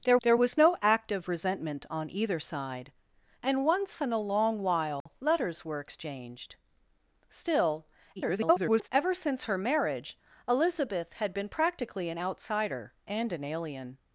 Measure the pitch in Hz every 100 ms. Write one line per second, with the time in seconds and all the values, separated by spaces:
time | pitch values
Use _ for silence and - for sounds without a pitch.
0 | - 247 240 240 247 - 320 349 214 220
1 | - 202 175 170 190 190 156 143 - 160
2 | 156 185 214 165 - 151 135 127 127 _
3 | _ _ _ _ 262 269 277 370 392 -
4 | 262 226 208 202 220 220 190 170 156 143
5 | - _ 285 330 208 160 160 147 143 -
6 | 156 135 123 120 - - _ _ _ _
7 | _ _ _ - - 302 170 156 _ _
8 | _ 196 226 190 165 349 220 220 - 269
9 | 339 359 302 254 - 190 208 302 175 131
10 | 135 - _ - - 247 349 339 254 185
11 | 170 - 208 185 202 - 330 349 233 196
12 | 170 165 180 - - 214 214 127 110 _
13 | - 208 233 165 143 160 165 135 127 131
14 | _